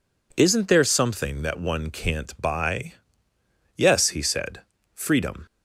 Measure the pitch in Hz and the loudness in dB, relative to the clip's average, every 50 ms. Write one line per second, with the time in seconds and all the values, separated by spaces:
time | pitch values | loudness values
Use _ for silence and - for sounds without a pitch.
0 | _ _ _ _ _ _ _ - 143 180 202 226 202 - 185 165 139 - - - | _ _ _ _ _ _ _ 4 4 4 4 0 2 4 4 6 6 4 2 2
1 | 123 120 - - - 69 69 69 78 78 - - 87 90 82 80 71 76 - - | 0 0 0 -4 -6 -6 -4 -4 -4 -4 -4 -2 -2 -2 -2 -2 -4 -6 -8 -4
2 | - 87 80 78 69 - - - - 78 76 80 80 80 95 117 147 165 - _ | -4 -2 -2 -2 -6 -10 -10 -6 -4 -4 -2 -2 -2 -2 -2 -4 -8 -12 -18 _
3 | _ _ _ _ _ _ _ _ _ _ _ _ _ _ _ - - 185 143 98 | _ _ _ _ _ _ _ _ _ _ _ _ _ _ _ 2 4 4 4 4
4 | - - - 78 71 - - - - - - - _ _ _ _ _ _ _ - | 2 -2 -2 -4 -4 -2 -4 -4 -6 -8 -12 -16 _ _ _ _ _ _ _ -10
5 | - - 160 127 87 65 58 64 - _ _ _ | -2 0 0 0 0 -2 -8 -10 -16 _ _ _